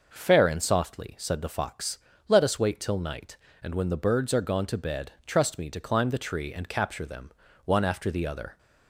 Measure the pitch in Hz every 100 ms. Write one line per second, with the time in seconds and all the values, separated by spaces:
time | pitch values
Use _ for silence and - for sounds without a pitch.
0 | _ - - 180 90 80 - 92 80 -
1 | - - - 82 78 - 71 - - -
2 | _ _ - 208 147 - 110 101 - 98
3 | 82 64 - - _ _ 82 87 92 85
4 | 101 120 131 123 101 95 98 101 82 69
5 | 69 _ - 165 143 - 78 87 - 110
6 | 123 131 - 85 73 67 95 - 101 -
7 | 73 64 76 _ _ _ - 101 95 87
8 | 98 87 80 71 58 - _ _